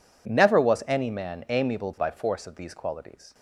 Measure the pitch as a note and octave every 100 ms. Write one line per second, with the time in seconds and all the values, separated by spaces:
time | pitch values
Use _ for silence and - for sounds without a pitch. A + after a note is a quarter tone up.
0 | _ _ - A#2 G3+ G#3 A#2+ A2 - C3+
1 | B2 G2+ F2+ E2+ - B2 C3+ A2 G2+ F2
2 | D#2+ - A#2 F#2+ - D#2+ F2 - F2 D#2+
3 | - - - _